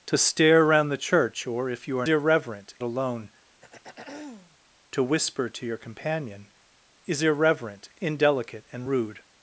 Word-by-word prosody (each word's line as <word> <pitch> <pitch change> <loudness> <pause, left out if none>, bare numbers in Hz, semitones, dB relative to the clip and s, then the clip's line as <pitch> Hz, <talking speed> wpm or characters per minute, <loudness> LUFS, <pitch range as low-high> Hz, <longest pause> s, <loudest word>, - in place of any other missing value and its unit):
To - - +1
stare 160 0 +6
round 155 -1 +4
the 140 - -2
church, 115 - 0
or 125 +2 -4
if 120 -1 -8
you 130 -3 -3
are 125 - -2
irreverent 150 -10 0
alone, 120 -3 -5 1.6
to 135 - 0
whisper 135 -2 -1
to 125 - -11
your 115 -1 -6
companion, 115 -5 -8 0.5
is 150 - -3
irreverent, 150 -10 +1
indelicate, 145 - 0
and 125 +2 -10
rude. 120 -6 -3
130 Hz, 135 wpm, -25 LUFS, 115-155 Hz, 1.6 s, stare